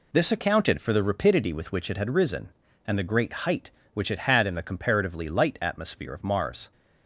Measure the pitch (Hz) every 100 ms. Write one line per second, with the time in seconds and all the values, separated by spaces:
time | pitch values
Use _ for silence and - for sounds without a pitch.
0 | _ 156 170 220 202 214 208 82 - 107
1 | 101 101 - 185 92 78 85 92 - 95
2 | 104 156 160 76 53 _ _ _ - 101
3 | 87 113 113 - - 180 - _ _ -
4 | 98 98 - 127 98 85 - 92 - 107
5 | 92 82 80 87 156 - 87 - 78 -
6 | - 69 95 98 71 - - _ _ _